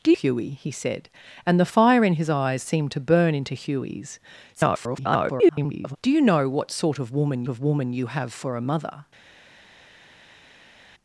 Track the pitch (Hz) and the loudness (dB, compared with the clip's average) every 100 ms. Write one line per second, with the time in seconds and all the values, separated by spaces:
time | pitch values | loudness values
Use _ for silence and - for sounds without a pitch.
0 | - 349 139 120 113 139 151 - 123 107 | 4 4 2 -2 -6 -8 -10 -6 -6 -6
1 | - - - - - 175 180 - 233 247 | -10 -20 -20 -6 0 2 4 4 6 6
2 | 208 160 160 143 135 131 - 160 147 151 | 4 2 0 0 0 -2 -2 -2 -2 -6
3 | 131 170 170 147 131 135 - 135 - - | 2 4 4 0 -4 -8 -6 -4 -6 -10
4 | 135 - - - - - 151 - - 127 | -12 -18 -20 -20 -20 0 0 0 -4 -6
5 | 135 - 71 127 381 151 143 - - 135 | 0 0 0 2 2 2 -4 -6 -10 -4
6 | 254 311 254 160 135 139 - - 165 139 | 0 4 4 4 2 -2 -4 -2 -2 -2
7 | 117 139 147 127 123 117 143 147 127 123 | -4 -2 0 -2 -4 -2 0 0 -2 -4
8 | 120 135 123 - 139 120 123 151 - 147 | -4 -6 -6 -8 -8 -6 -4 -4 -6 -14
9 | - _ - - - - - - - - | -20 _ -20 -20 -20 -20 -20 -20 -20 -20
10 | - - - - - - - - - _ | -20 -20 -20 -20 -20 -20 -20 -20 -20 _